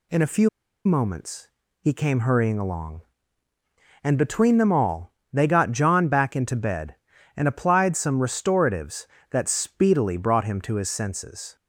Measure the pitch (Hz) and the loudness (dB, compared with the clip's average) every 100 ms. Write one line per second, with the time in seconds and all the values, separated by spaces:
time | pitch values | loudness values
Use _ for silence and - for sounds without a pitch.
0 | _ 165 151 - 214 _ _ _ 196 156 | _ 0 0 4 2 _ _ _ 0 2
1 | 110 85 - - - _ _ _ 156 135 | 0 -4 -10 -16 -18 _ _ _ -4 0
2 | 151 131 117 123 113 107 95 85 80 82 | 0 0 2 2 2 0 -4 -6 -8 -12
3 | _ _ _ _ _ _ _ _ _ _ | _ _ _ _ _ _ _ _ _ _
4 | 143 139 - - 233 233 214 165 107 82 | -2 0 0 2 2 4 4 2 0 -4
5 | 87 _ _ 135 151 170 117 120 156 180 | -12 _ _ 0 2 2 0 0 2 2
6 | 170 139 139 139 127 120 107 85 76 - | 2 0 0 -2 -4 -2 -2 -4 -8 -14
7 | _ _ _ - 143 - 180 180 190 165 | _ _ _ -2 -2 0 0 2 2 0
8 | 156 135 127 - - 190 147 92 76 - | -2 0 -2 -2 0 2 2 0 -6 -14
9 | - _ _ 131 - - - _ 190 165 | -18 _ _ -4 -2 -4 -6 _ 2 4
10 | 104 87 110 113 107 98 - 107 95 - | 0 -2 0 0 0 -4 -4 -4 -4 -6
11 | 104 92 - - - - | -6 -6 -12 -16 -18 -18